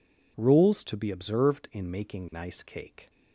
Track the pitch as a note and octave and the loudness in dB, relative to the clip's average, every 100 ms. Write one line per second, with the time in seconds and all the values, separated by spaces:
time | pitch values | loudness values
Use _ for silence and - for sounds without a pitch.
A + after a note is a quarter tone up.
0 | _ _ _ - A#2 D3 F#3+ G#3 - G2+ | _ _ _ -2 6 6 6 2 -6 -6
1 | G#2 F2+ F#2+ A2+ C#3 C#3+ - G#2 F2+ F#2 | -6 -6 -4 2 2 0 -10 -8 -6 -6
2 | G#2 G2 F2 E2+ F2 - - E2 - - | -8 -10 -10 -10 -10 -10 -12 -14 -14 -20
3 | - _ _ | -20 _ _